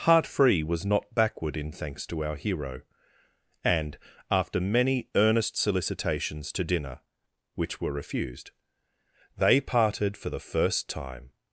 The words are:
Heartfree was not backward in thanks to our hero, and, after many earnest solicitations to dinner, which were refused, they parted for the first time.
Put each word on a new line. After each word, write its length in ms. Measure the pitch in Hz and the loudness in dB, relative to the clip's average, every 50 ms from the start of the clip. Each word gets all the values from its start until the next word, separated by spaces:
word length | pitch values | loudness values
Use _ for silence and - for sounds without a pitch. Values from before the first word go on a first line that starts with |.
| - | 6
Heartfree 580 | 165 165 165 151 - - - 139 127 104 80 76 | 6 6 6 4 0 2 4 4 6 6 4 2
was 200 | 78 85 80 90 | 0 -2 0 2
not 300 | 98 104 101 - _ - | 2 2 2 0 _ 0
backward 420 | 113 110 110 _ - 80 78 71 | 0 0 0 _ -4 -6 -4 -4
in 160 | 76 73 76 | -4 -6 -6
thanks 360 | 76 - 85 73 69 - - | -6 -6 -8 -8 -8 -10 -8
to 160 | - 87 78 76 | -6 -4 -4 -2
our 120 | 76 78 | -4 -4
hero, 460 | 73 - 104 92 78 71 67 64 62 _ _ _ _ _ _ _ _ _ _ _ _ _ _ _ _ - | -4 -2 -2 -2 -2 -4 -6 -8 -10 _ _ _ _ _ _ _ _ _ _ _ _ _ _ _ _ 0
and, 360 | 120 90 80 78 76 76 - - - - - _ _ | 0 0 2 0 -4 -8 -12 -18 -20 -20 -20 _ _
after 280 | 104 95 87 - - 90 | 0 0 0 0 -2 -2
many 500 | 90 98 107 120 123 135 135 127 - _ _ | 0 2 2 2 2 2 0 -2 -4 _ _
earnest 420 | 98 107 110 110 113 110 - - | 4 4 6 4 4 2 0 -4
solicitations 960 | - - 107 95 92 - - 95 - - 90 78 76 - - 76 76 71 - | -2 -2 0 0 0 0 -2 -4 -2 -2 -2 -2 -2 -2 -6 -6 -8 -8 -6
to 100 | - - | -4 -4
dinner, 380 | 87 80 90 82 73 67 64 - _ _ _ _ _ _ _ _ _ _ _ | 0 0 0 -2 -2 -6 -10 -12 _ _ _ _ _ _ _ _ _ _ _
which 260 | - 85 - - - | -4 -4 -4 -4 -4
were 100 | 85 76 | -4 -2
refused, 600 | 71 71 71 - - 127 80 64 64 - - - _ _ _ _ _ _ _ _ _ _ _ _ _ _ _ _ _ | -2 -4 -6 -4 -4 -4 -4 -4 -8 -12 -16 -18 _ _ _ _ _ _ _ _ _ _ _ _ _ _ _ _ _
they 220 | 95 95 98 120 139 | 2 4 4 4 4
parted 580 | - - - 120 113 107 - - 104 101 101 | 2 0 2 2 2 2 2 0 -2 -2 -2
for 120 | - - 82 | -4 -6 -6
the 100 | 69 69 | -6 -6
first 500 | - - - 82 82 95 - - - - | -8 -2 0 2 2 2 0 -2 -6 -6
time. 420 | - - 69 65 64 62 64 65 _ _ _ _ | -8 -8 -8 -8 -10 -12 -14 -20 _ _ _ _